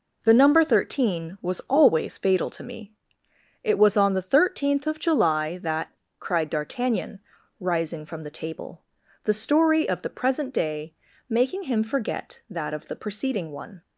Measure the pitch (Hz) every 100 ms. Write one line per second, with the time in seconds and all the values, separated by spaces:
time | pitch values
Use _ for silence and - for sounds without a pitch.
0 | _ _ - 233 285 294 311 220 - -
1 | 233 175 165 190 180 185 - 294 277 156
2 | 170 - 190 185 139 - 147 98 - _
3 | _ _ _ _ _ _ 214 190 208 208
4 | 202 190 - 277 359 - 285 285 311 311
5 | 330 294 170 156 156 180 165 160 - _
6 | _ _ - 175 156 160 151 - 254 214
7 | - - _ _ _ _ 185 170 160 165
8 | 156 160 151 - 160 160 - 170 _ _
9 | _ _ - 208 - 302 320 311 285 180
10 | - - 254 262 262 220 156 151 156 _
11 | _ _ _ 226 262 381 311 220 220 277
12 | 214 - - - _ 165 151 151 - -
13 | 208 196 269 233 160 143 135 180 _